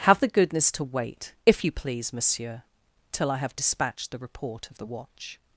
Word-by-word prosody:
"Have 195 0 +7
the 270 - +2
goodness 175 -8 +4
to 150 - -5
wait, 130 -3 -8
if 225 - +6
you 170 -5 -1
please, 125 -2 -7
monsieur, 115 0 0 0.5
till 140 - -2
I 135 - -2
have 135 0 -6
dispatched 135 - -1
the 125 - -10
report 120 -2 -12
of - - -24
the 105 - -13
watch." 120 0 -14
130 Hz, 195 wpm, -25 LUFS, 120-160 Hz, 0.5 s, Have